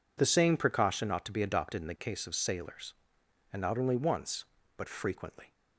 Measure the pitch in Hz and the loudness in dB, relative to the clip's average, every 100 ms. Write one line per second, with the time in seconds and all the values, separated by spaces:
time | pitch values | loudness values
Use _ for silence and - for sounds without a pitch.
0 | _ - 135 - 170 165 127 - 101 - | _ 0 4 6 6 6 2 4 2 2
1 | 107 90 - 104 101 95 71 101 80 85 | -2 -2 -2 -2 2 0 0 -4 -6 -6
2 | - 95 - - - 90 80 - - _ | -6 -6 -6 -4 -2 -2 -6 -12 -16 _
3 | _ _ _ _ _ 98 92 113 127 123 | _ _ _ _ _ -4 -2 0 2 2
4 | 156 101 - - - _ _ - - - | 2 -2 -4 -10 -12 _ _ -10 -10 -4
5 | 101 - - - - _ _ | -4 -4 -10 -12 -20 _ _